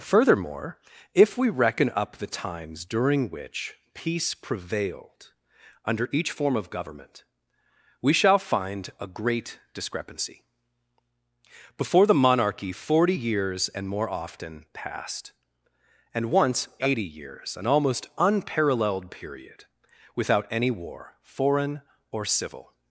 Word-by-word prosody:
Furthermore, - - +3 0.3
if 405 -9 +7
we 255 -1 +3
reckon 125 - +3
up - - -3
the - - -7
times 80 -1 -8
during 125 +5 +1
which - - -8 0.2
peace 165 0 -2
prevailed 100 +1 -6 0.5
under 115 +3 -1
each 155 +4 0
form 145 -3 0
of 105 -6 -4
government, - - -11 0.8
we 135 - +4
shall 195 +4 +7
find 100 - -3
a - - -7
great 115 +5 -4 0.2
discrepancy. - - -6 1.4
Before 185 +3 +5
the 185 -10 +6
monarchy 115 -7 +3
forty 160 - +3
years 100 - -1
and 95 -1 -7
more 105 +3 -2
often 80 -6 -9
passed, - - -8 0.8
and 115 0 -2
once 125 -2 +3
eighty 135 -3 +1
years 75 -6 -10
(an 95 - -9
almost 135 -1 +2
unparalleled 140 - +2
period), - - -15 0.5
without 105 - +2
any 115 +3 +1
war, 95 -9 -8
foreign 145 +1 0 0.3
or 110 -1 -4
civil. 105 - -2
115 Hz, 120 wpm, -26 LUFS, 100-145 Hz, 1.4 s, if